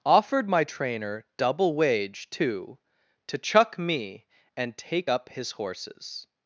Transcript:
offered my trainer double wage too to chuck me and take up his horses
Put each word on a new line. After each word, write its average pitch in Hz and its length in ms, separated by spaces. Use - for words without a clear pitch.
offered 208 440
my 175 140
trainer 113 600
double 151 380
wage 113 540
too 113 500
to 147 100
chuck 226 400
me 123 480
and 120 200
take 170 340
up 127 220
his - 240
horses - 760